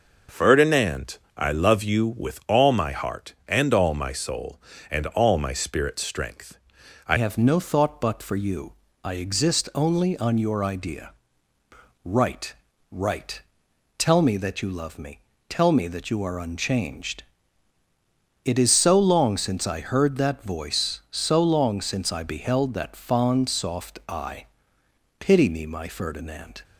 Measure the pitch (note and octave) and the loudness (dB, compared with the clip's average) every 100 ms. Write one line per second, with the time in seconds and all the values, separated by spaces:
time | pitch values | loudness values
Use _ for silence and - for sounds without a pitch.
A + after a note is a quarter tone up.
0 | _ _ - - F#2 C3+ D#3 D3 G2+ C2+ | _ _ -20 2 6 8 6 4 2 -4
1 | C2+ - _ - D2 D2+ G2 G#2+ G#2 G#2+ | -10 -16 _ -6 -2 2 4 4 2 0
2 | A2 A#2 - - - A2 C#3 A#2 D2 C2+ | 0 -4 -10 -8 0 4 4 4 -2 -4
3 | B1 - - _ - A2 C#3+ A2+ F2 D2 | -6 -8 -14 _ -4 -2 2 2 2 0
4 | C2+ - - B1 - - - - - D2+ | -6 -8 -8 -8 -10 -14 -20 -20 -6 -6
5 | D2+ - A#2 G2 C2+ C2 - D2 C#2+ - | -2 2 4 4 0 -6 -6 -4 -4 -6
6 | - - B1+ - - - _ _ - - | -8 -8 -10 -12 -20 -20 _ _ -20 -20
7 | - C#3+ A2 A2+ A#2+ E3+ - D3 D3 - | -2 0 0 2 2 2 2 2 2 0
8 | A2+ G#2+ - G2+ G2+ F2 D2+ _ _ _ | -4 -4 -6 -4 -4 -6 -8 _ _ _
9 | G2 F2+ F#2 F#2+ D#3+ D#3+ - - D#3 E3+ | -8 -6 -4 0 2 0 -2 -2 0 2
10 | F3+ F3+ A#2 A2+ A2 G#2+ G2 F#2+ F#2 C#2+ | 0 0 0 2 0 0 -2 -4 -8 -10
11 | - _ _ _ _ _ _ - _ _ | -14 _ _ _ _ _ _ -20 _ _
12 | F2+ A2+ A2 - - - _ _ _ F#2 | -2 0 0 -2 -14 -16 _ _ _ -4
13 | G2+ E2+ - - _ _ _ _ _ - | -2 -4 -8 -16 _ _ _ _ _ -4
14 | - E3+ D3 G2+ F#2+ - G2 F2 D#2+ - | 2 4 4 2 -4 -6 -6 -6 -8 -12
15 | C#2+ C#2+ _ _ _ - E3+ D3 E2+ F2 | -16 -16 _ _ _ 2 4 4 0 -8
16 | - A2 F#2+ F2+ E2+ E2+ - B2+ D#2+ - | -6 -4 -2 -4 -8 -6 -2 0 -2 -8
17 | - - - _ _ _ _ _ _ _ | -10 -10 -16 _ _ _ _ _ _ _
18 | _ _ _ _ - A#2+ A#2+ - F3 F#3+ | _ _ _ _ -2 2 4 4 6 6
19 | G3 F3 B2+ G2 - F#2 G2+ E2 - B2+ | 6 4 2 0 -4 -4 -4 -6 -2 2
20 | C#3+ C3+ C#3 C3+ G#2+ E2 D2+ - - - | 2 2 -2 -2 -8 -8 -2 -2 -2 -6
21 | _ - - D#3 E3+ D#3 B2+ G2+ - G2 | _ -6 0 2 4 2 2 0 -4 -4
22 | F#2 E2 E2 D#2 - C3 C#3 G2 D#2 - | -4 -6 -6 -6 -2 0 0 -4 -8 -12
23 | - A#2+ B2 B2+ B2+ - F2 F2 - - | -2 2 2 2 0 -2 -4 -8 -10 -16
24 | - E2 C#2 - - _ _ _ _ _ | -10 -8 -8 -12 -18 _ _ _ _ _
25 | _ _ - F#3+ A2+ D#2+ D#2 D#2+ E2+ - | _ _ 4 6 6 0 -8 -10 -12 -8
26 | E2 D2+ D#2+ D#2 - - - | -8 -8 -12 -12 -16 -20 -20